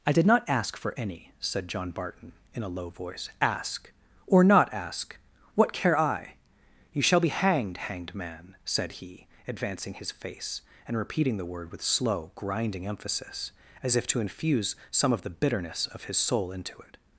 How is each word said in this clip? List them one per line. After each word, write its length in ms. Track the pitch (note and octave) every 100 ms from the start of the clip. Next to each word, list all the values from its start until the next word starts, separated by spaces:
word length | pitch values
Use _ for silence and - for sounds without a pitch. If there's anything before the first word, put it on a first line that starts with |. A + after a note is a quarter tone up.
"I 60 | -
did 140 | D3
not 240 | E3+ A#3 -
ask 280 | B2+ G#2+ -
for 200 | - -
any," 340 | G#2+ E2+ - -
said 280 | - G2+ F2+
John 240 | G2+ F2+
Barton, 420 | F2 F2+ - F2+ - _
in 80 | -
a 100 | G2+
low 160 | F2+ F2
voice. 400 | F2 F2+ F#2 - -
"Ask, 520 | B2+ G2 - - - _ _ - -
or 180 | F#3
not 280 | F#3 G3 -
ask, 460 | G#2 F2 - - - - _ - -
what 180 | -
care 240 | - F#3 D#3
I? 380 | D#3 F#2 F2 - _ _ _ - _
You 80 | D3
shall 180 | B2+ F3
be 80 | E3
hanged 480 | - F#3+ D#3+ G2+ F2
hanged 380 | - F#2 F2
man!" 420 | G2 F2 E2 F2+ -
said 400 | - - F2 -
he, 240 | F2+ F#2 - - -
advancing 460 | A2 A2 F#2 G2+
his 180 | F#2 G2
face, 520 | - F#2 - - - _ - -
and 80 | A#2
repeating 400 | G#2 - C#3 G#2
the 140 | F2
word 200 | F2 E2+
with 120 | E2
slow, 500 | - - A#2+ F#2+ D#2+ -
grinding 520 | G2 G2+ A2+ F#2 F#2+
emphasis, 640 | G2+ - - - - - - - -
as 140 | C3 A#2
if 100 | -
to 140 | B2+
infuse 540 | G#2+ - D#3+ C3 G2 - -
some 220 | - C#3
of 100 | A2
the 80 | -
bitterness 560 | E2+ C#3+ A2 E2+ - -
of 180 | - -
his 100 | G2
soul 340 | - A#2 F#2
into 280 | F#2 F2+ -
it. 180 | - - _